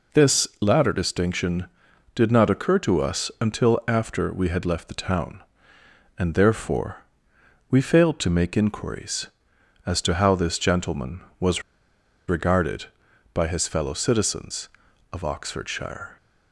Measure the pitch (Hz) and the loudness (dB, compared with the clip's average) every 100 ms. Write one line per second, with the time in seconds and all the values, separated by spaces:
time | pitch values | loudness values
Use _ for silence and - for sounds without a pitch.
0 | _ 151 139 - - _ 101 143 127 87 | _ 4 4 4 -2 _ 2 4 2 0
1 | 90 - 90 - 90 87 90 _ _ _ | -4 -2 -2 0 -2 -4 -6 _ _ _
2 | _ - 110 117 104 98 - 190 - 82 | _ 0 4 6 4 2 2 0 2 0
3 | 69 - - - 113 - 120 117 - 113 | 0 -4 -8 -4 -4 2 2 2 0 -2
4 | 110 - 85 87 90 87 87 85 - - | -2 -4 -4 -2 -2 0 -2 -4 -6 -10
5 | - 92 - - - _ _ - - _ | -2 -2 -2 -12 -20 _ _ -20 -20 _
6 | _ - 87 80 104 110 - 65 - - | _ -4 -2 4 4 2 -4 -4 -6 -12
7 | _ _ _ _ _ _ _ 131 - 165 | _ _ _ _ _ _ _ 0 4 4
8 | 170 151 90 85 87 - 104 - - 57 | 4 2 0 2 2 2 0 -2 -10 -10
9 | - - - _ _ _ _ _ - 90 | -8 -10 -10 _ _ _ _ _ -4 -2
10 | - 85 101 92 85 - - 90 87 76 | 0 2 4 4 0 0 0 0 -2 -6
11 | 65 90 - _ 92 87 - _ _ _ | -8 -12 -18 _ -2 -2 -8 _ _ _
12 | _ _ - 85 90 92 76 52 - _ | _ _ -4 -2 2 2 0 -6 -12 _
13 | _ _ _ - 82 85 - - 69 76 | _ _ _ -4 -2 -2 -4 -4 -4 -4
14 | - 113 98 - - - - _ _ _ | 0 0 0 -6 -10 -14 -14 _ _ _
15 | _ 87 80 71 - - - - - - | _ -8 -6 -8 -8 -10 -8 -10 -10 -12
16 | - - _ _ _ | -16 -20 _ _ _